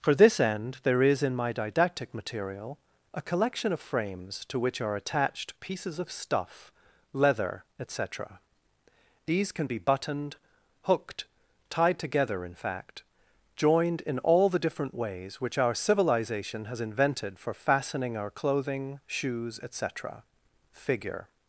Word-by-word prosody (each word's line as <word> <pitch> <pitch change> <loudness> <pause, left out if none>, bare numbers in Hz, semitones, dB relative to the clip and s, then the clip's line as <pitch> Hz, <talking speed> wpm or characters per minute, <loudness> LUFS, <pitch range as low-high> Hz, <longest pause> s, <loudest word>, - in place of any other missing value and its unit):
For 150 - +5
this 215 +5 +10
end 110 +4 +1
there 130 -1 +5
is 140 0 +6
in 135 -3 +1
my 120 -1 -1
didactic 125 +6 +1
material 110 +3 -7 0.3
a - - -5
collection 220 +4 0
of 165 - -1
frames 95 -2 -5
to 130 - -3
which 125 +1 -1
are 105 -2 -1
attached 100 - -2
pieces 185 -3 -7
of 180 - -5
stuff, - - -4 0.4
leather, 140 -2 +2
et - - -9
cetera. - - -6 0.9
These 185 +5 +1
can 155 - -3
be 120 -4 -3
buttoned, 145 +3 -1 0.5
hooked, - - 0 0.4
tied 170 +3 +4
together 135 - 0
in 90 - -13
fact, 90 - -7 0.5
joined 165 +2 +4
in 135 -4 -2
all 175 +7 +7
the 180 -2 +1
different 155 -4 -2
ways 95 -2 -7
which 125 +1 -3
our 120 -3 +4
civilization 115 - +1
has 120 +1 -8
invented 115 -3 0
for - - -6
fastening 135 -3 0
our 105 -1 -5
clothing, 140 0 -2
shoes, 115 -4 -4
et - - -11
cetera. - - -6 0.5
(Figure. - - -4
135 Hz, 140 wpm, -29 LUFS, 115-155 Hz, 0.9 s, this